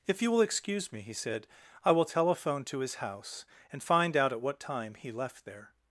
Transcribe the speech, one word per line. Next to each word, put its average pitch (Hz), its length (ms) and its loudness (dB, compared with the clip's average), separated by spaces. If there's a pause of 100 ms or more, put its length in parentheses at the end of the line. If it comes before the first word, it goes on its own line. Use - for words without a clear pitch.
"If 190 120 0
you 233 120 2
will 233 100 4
excuse 202 500 -2
me," 110 100 -10
he 107 120 -12
said, 110 340 -6 (380)
"I 185 60 8
will 165 140 6
telephone 165 600 0
to 139 140 -6
his 131 160 -4
house, 104 500 -10 (260)
and 143 120 -12
find 170 340 4
out 135 160 4
at 117 80 -6
what 139 180 -2
time 110 360 -6
he 123 160 -12
left 123 340 -8
there. 104 280 -16 (160)